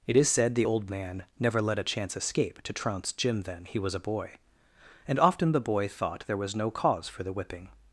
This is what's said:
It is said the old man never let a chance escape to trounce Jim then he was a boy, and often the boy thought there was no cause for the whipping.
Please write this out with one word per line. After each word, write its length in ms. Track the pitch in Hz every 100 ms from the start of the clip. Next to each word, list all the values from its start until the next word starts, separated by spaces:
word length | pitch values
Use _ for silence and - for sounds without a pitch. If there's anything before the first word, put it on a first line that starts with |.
| -
It 100 | 123
is 120 | 147
said 260 | - 120
the 100 | 120
old 260 | 107 113 98
man 360 | 98 92 95 - _
never 220 | 120 110
let 180 | 107 104
a 40 |
chance 320 | 92 - 98
escape 460 | - - - 98 -
to 100 | -
trounce 400 | - 117 98 -
Jim 300 | - 127 110
then 220 | 95 87
he 140 | 92 110
was 160 | 95
a 40 | 90
boy, 320 | 104 107 - - _ _ _ _ - - -
and 120 | 135
often 320 | 175 - 165
the 100 | 156
boy 260 | 117 104 101
thought 360 | - 90 85 -
there 100 | 101
was 180 | 101
no 160 | 107 110
cause 380 | - 165 92 -
for 140 | -
the 100 | 92
whipping. 360 | 95 90 87 92 - -